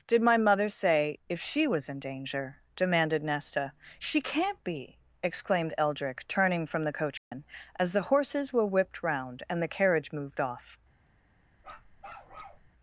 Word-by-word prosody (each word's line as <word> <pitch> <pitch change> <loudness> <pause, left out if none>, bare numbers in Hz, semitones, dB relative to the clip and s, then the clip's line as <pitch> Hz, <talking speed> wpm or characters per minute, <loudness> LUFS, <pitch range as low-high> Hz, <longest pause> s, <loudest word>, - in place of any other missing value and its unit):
"Did 235 -1 +4
my 235 0 +7
mother 205 -2 +4
say 155 -8 +2
if 175 -1 -4
she 300 - +2
was 160 - 0
in 140 -1 -8
danger?" 135 0 -7 0.2
demanded 165 -4 +2
Nesta. 145 -2 -2 0.3
"She 310 -2 +6
can't 355 +8 -2
be!" 155 -8 -8 0.2
exclaimed 175 -2 -1
Eldrick, 145 -3 -2
turning 185 -4 +2
from 160 +2 -3
the 150 -1 -2
coachman, 140 -3 -7 0.3
as 180 -1 +2
the 200 -2 -1
horses 280 0 +2
were 235 -4 +3
whipped 190 -3 -1
round 130 -6 -3
and 175 -1 -3
the 165 - 0
carriage 170 -4 +1
moved 145 -2 -6
off. 125 -2 -7
165 Hz, 145 wpm, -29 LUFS, 145-200 Hz, 0.3 s, my